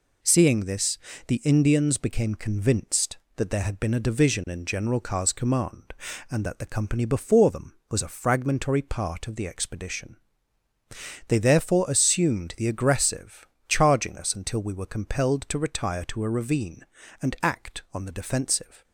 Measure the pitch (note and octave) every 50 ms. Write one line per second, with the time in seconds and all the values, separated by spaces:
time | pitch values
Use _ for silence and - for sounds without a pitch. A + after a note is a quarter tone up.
0 | _ _ _ _ _ - - E3+ E3+ D3+ A#2+ G#2+ G2 F#2 F#2+ G2 - - - -
1 | - - - - - - B2 A#2 - D3+ C#3+ D3 C#3+ D3 D3 D3 D3 D3 C#3 -
2 | - A2 - - A2+ G#2+ G#2+ - - G#2+ G2+ G2 F#2+ B2+ B2+ G2+ - _ - -
3 | - - - - _ _ _ - A2+ F#2 - G#2 F2 G#2 G2+ - - A2 A#2 B2
4 | A2 B2+ A2+ A#2 D3+ C#3 - G#2 F#2 F2+ F2 F2 F2 - - F#2+ G#2 A2+ B2 A#2+
5 | - - G#2 F#2 F#2+ - - - A#2+ A#2+ C3 C3 G#2+ - - B2 _ _ - -
6 | - - - - - - A#2+ A2+ G2+ F#2 - _ - - - A2 G#2+ G2+ - A#2
7 | A#2+ A2+ B2+ A#2+ - - G#3+ A3+ G#3+ A2+ G2+ - - - _ _ _ _ A2+ G#2
8 | E2 - - - - A#2+ B2 C3 B2+ C#3 C#3 B2+ - C#3 C3+ C#3+ C#3 _ - A#2+
9 | G#2+ E2 E2+ F2 - A2+ G#2+ - G#2 F2 - - - - - E2+ F#2 F2+ - -
10 | - - - _ _ _ _ _ _ _ _ _ _ _ _ _ _ _ - -
11 | - - - - - - A#2+ A2+ G#2 B2+ C#3+ D#3+ - - F3+ F3+ F#3 - C3+ -
12 | - - - F#3 F3 D#3 A#2 F#2+ F2 E2+ - - A2+ A#2 A2+ - B2 C3+ A2 -
13 | - - - - - - - - - _ _ _ _ - - - D#3 D3+ C#3+ A#2
14 | - D#2+ - - - - - G2 F#2+ - - A2+ G2+ G#2 F#2+ F#2 F#2+ - - A2+
15 | G2 _ - - C3 B2+ C#3 C#3 - _ - D3 D#3 D#3+ - - - G2 F2 F2+
16 | E2+ - - A2 A2 A2 A2+ A#2+ A#2 B2 D3+ D3 A2 E2+ D#2 - - _ _ -
17 | - - - _ - C3 - - - E3+ - - _ - _ - - _ - F#2
18 | F#2 F#2+ E2+ G2+ - - - C3 C3+ - - - - _ - - _ _